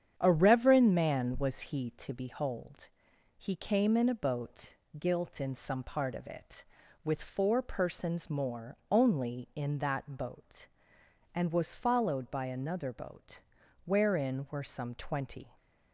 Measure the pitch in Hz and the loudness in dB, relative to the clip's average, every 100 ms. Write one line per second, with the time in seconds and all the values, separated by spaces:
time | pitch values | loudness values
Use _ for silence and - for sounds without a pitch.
0 | _ _ 185 160 190 233 254 262 240 175 | _ _ 4 6 8 8 8 8 8 6
1 | 160 139 123 127 139 - - 139 123 - | 4 2 0 0 0 -2 -6 -4 -4 -8
2 | - 127 127 - 143 120 - - - _ | -8 -8 -8 -4 -4 -4 -12 -20 -20 _
3 | _ _ _ _ - 185 - 202 208 226 | _ _ _ _ -6 -6 0 2 4 4
4 | 240 233 139 123 117 - - - _ 151 | 2 0 -2 -2 -6 -12 -20 -20 _ -4
5 | 175 175 175 - 135 127 - 131 - - | 0 0 -2 -6 -6 -4 -4 -6 -4 -4
6 | 135 120 123 82 - - - - - - | -4 -4 -10 -14 -14 -20 -20 -20 -20 -10
7 | 156 156 - - 196 240 - - 180 - | -4 -4 -4 -2 2 0 -2 -2 -2 -2
8 | 170 170 - 143 135 117 117 - _ 214 | -4 -4 -4 -2 -2 -4 -10 -16 _ 4
9 | 254 156 123 123 123 - 143 147 143 135 | 4 2 -2 -4 -10 -6 -4 -2 -2 -2
10 | - 135 123 - _ - - _ _ - | -6 -8 -8 -8 _ -20 -20 _ _ -20
11 | _ _ _ 175 175 170 165 - 240 247 | _ _ _ -2 0 0 0 -2 0 2
12 | 214 135 123 139 131 127 139 180 135 117 | 2 -2 -4 -4 -4 -4 -4 -4 -6 -8
13 | - - - - _ _ _ _ 170 196 | -14 -14 -18 -20 _ _ _ _ 0 2
14 | 208 180 135 131 139 147 131 - 120 120 | 4 2 0 -2 -4 -6 -6 -6 -8 -8
15 | - 147 131 - - _ _ _ _ | -4 -4 -4 -10 -16 _ _ _ _